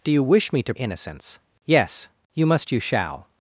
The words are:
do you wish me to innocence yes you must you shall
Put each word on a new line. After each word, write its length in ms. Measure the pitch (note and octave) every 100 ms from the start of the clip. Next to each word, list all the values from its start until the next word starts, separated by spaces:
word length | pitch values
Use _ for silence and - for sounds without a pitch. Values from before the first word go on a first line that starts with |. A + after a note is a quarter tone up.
do 80 | -
you 120 | D3
wish 280 | C3 G#3 -
me 120 | C#3+
to 100 | A#2
innocence 640 | A#2 A#2+ F2+ - D2 - - _ _
yes 440 | - D#3 G2 - - _ _
you 120 | - D#3+
must 260 | D#3+ -
you 80 | A#2+
shall 480 | - A2 E2+ C#2+ - _